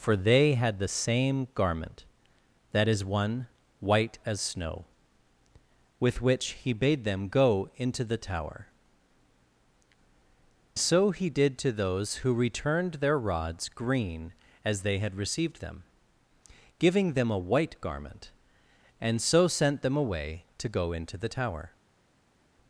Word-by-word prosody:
For 110 -2 +3
they 130 +9 +6
had 115 -5 0
the 100 - -1
same 130 +6 +1
garment, 85 -7 -3 0.6
that 105 +1 +3
is, 105 -3 +2
one 105 +5 -2 0.3
white 105 +3 +2
as 105 -4 -3
snow; 85 -6 -5 1.1
with 125 -1 +1
which 130 0 +1
he 125 - 0
bade 130 +2 +1
them 100 -1 -2
go 100 -2 +3
into 125 +1 -2
the 115 -1 -3
tower 85 -8 -8 2.1
So 190 +5 +5
he 180 0 -3
did 140 -3 +2
to 135 - +1
those 100 -1 -2
who 130 -2 0
returned 150 - 0
their 145 +1 +2
rods 85 - -4
green 95 -10 -3 0.3
as 105 -3 0
they 100 -1 0
had 105 -1 -4
received 155 - -3
them; 95 -2 -12 0.9
giving 180 0 +4
them 125 -4 +2
a 95 -4 -2
white 145 - +1
garment, 70 +1 -10 0.7
and 115 0 0
so 165 +11 +6
sent 145 -4 +2
them 130 +2 0
away 85 - -3
to - - -4
go 85 -1 -2
into 80 0 -8
the - - -5
tower. - - -5
115 Hz, 135 wpm, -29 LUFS, 95-135 Hz, 2.1 s, they